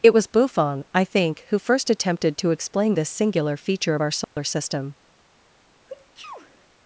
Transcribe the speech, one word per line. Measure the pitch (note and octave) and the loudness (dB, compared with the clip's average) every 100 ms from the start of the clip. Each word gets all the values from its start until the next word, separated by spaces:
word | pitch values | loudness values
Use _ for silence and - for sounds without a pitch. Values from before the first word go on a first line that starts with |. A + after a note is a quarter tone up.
It | A3+ | 8
was | A3 | 6
Buffon, | G3+ A3 C4 - D3 C#3 - | 2 0 2 0 -2 -2 -2
I | F#3 | -2
think, | F#3+ G3+ E3 D3+ - | 0 0 0 -4 -4
who | G3+ | -4
first | - B3+ - | 0 0 2
attempted | A3 F#3+ E3+ E3 D3+ | 0 0 0 0 0
to | F3 | -2
explain | D#3+ - G3 G#3+ | -2 -2 -2 0
this | F3 D#3 | 0 -2
singular | - G#3+ F3+ D3 | -2 0 0 -2
feature | C#3+ - F#3+ - | -4 -4 -2 -2
of | D3+ | -2
our | D3+ | -2
solar | - - - | -4 -8 -8
system. | C#3+ D#3+ - D3 C#3 C#3+ _ _ _ _ _ _ _ _ _ C#5 _ - C6+ - - _ _ _ | -6 -6 -6 -6 -8 -14 _ _ _ _ _ _ _ _ _ -20 _ -20 -20 -20 -20 _ _ _